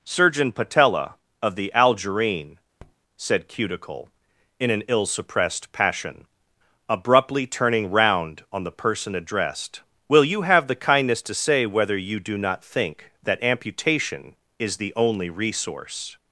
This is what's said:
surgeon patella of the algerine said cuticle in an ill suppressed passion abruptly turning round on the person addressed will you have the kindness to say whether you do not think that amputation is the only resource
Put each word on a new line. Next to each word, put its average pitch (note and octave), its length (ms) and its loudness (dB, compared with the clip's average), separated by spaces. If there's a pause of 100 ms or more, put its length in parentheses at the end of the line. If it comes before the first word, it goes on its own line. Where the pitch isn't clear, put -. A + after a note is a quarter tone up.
surgeon C#3+ 480 2
patella A2+ 640 2 (280)
of G#2 120 0
the G2 200 -6
algerine G2+ 800 0 (600)
said - 300 -2
cuticle F2+ 640 -8 (480)
in B2 100 0
an A2 200 0
ill A2 180 2
suppressed - 640 -4
passion - 560 -4 (640)
abruptly B2+ 580 2
turning A2+ 420 0
round F#2 640 2
on F#2+ 140 -6
the E2+ 80 -8
person G#2+ 420 -4
addressed F2 680 -6 (260)
will D3 160 8
you G3 160 -2
have E3+ 260 4
the C3 80 -2
kindness C3+ 460 2
to G#2 140 -10
say C3+ 320 2
whether G#2 300 0
you G2+ 220 -6
do G2+ 180 -6
not G2 280 -4
think - 460 -6 (100)
that F#2+ 220 -2
amputation B2 920 -4 (220)
is G#2 200 -6
the G2+ 180 -6
only A2 340 0
resource F2 880 -8 (140)